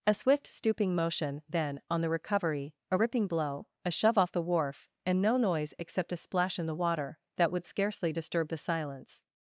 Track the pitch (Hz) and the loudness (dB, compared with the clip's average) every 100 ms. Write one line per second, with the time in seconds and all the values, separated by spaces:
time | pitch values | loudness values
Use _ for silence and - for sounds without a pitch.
0 | - 214 254 285 - - 220 214 190 175 | 2 2 4 2 0 -2 0 2 0 2
1 | 165 - 147 143 _ 170 151 139 _ 170 | 0 0 -4 -4 _ -2 -2 -6 _ -2
2 | 165 160 - 202 170 147 143 _ _ 185 | 0 -2 0 0 0 -2 -6 _ _ 0
3 | 226 247 202 165 147 143 - _ 180 - | 2 0 0 0 0 -4 -10 _ -4 2
4 | 214 226 180 175 170 175 143 - - _ | 4 4 2 0 0 0 0 -4 -20 _
5 | - 185 202 254 220 160 151 - 170 - | 0 2 2 2 2 2 -2 -6 -4 -4
6 | 170 175 - 185 185 - 160 156 170 165 | -2 -6 -2 -2 0 -2 -4 0 0 0
7 | 139 - _ - 165 175 - - 202 - | -4 -10 _ 0 2 2 -4 -2 -2 0
8 | 165 156 - 170 156 160 - 165 147 135 | -2 -2 -2 -2 -2 -4 -2 -2 -4 -8
9 | 135 - _ _ | -12 -14 _ _